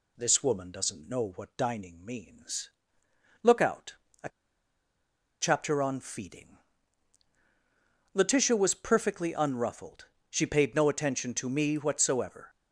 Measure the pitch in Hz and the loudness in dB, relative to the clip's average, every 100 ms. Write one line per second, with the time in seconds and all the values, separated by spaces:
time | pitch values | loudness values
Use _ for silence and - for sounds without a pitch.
0 | _ - 117 - 139 98 90 92 - 85 | _ -6 0 2 4 0 -2 -6 -6 -6
1 | 78 127 107 90 101 - 123 113 92 85 | -6 -2 -2 -6 -14 -4 -2 -2 -10 -16
2 | 95 123 87 - - - - _ _ _ | -12 -12 -12 -20 -10 -10 -10 _ _ _
3 | _ _ _ _ 220 233 143 - - - | _ _ _ _ 4 6 2 0 -16 -20
4 | _ _ - _ _ _ _ _ _ _ | _ _ -16 _ _ _ _ _ _ _
5 | _ _ _ _ - 151 - 147 135 135 | _ _ _ _ 0 0 2 0 0 -4
6 | - - 90 - - - _ _ _ _ | -8 -12 -12 -16 -20 -20 _ _ _ _
7 | _ _ _ _ _ _ _ _ _ _ | _ _ _ _ _ _ _ _ _ _
8 | _ 190 185 269 - 226 190 - - 226 | _ 0 2 4 2 4 2 0 2 2
9 | 214 - 170 - 147 123 113 - - - | 2 -4 -6 0 0 0 -2 -4 -18 -18
10 | - _ _ - 156 147 139 151 147 139 | -20 _ _ -4 2 2 2 4 2 2
11 | 147 123 127 117 127 139 147 151 147 135 | -2 -2 -6 -6 -4 -2 0 0 -2 0
12 | - 131 92 - - _ _ | 0 0 -2 -10 -20 _ _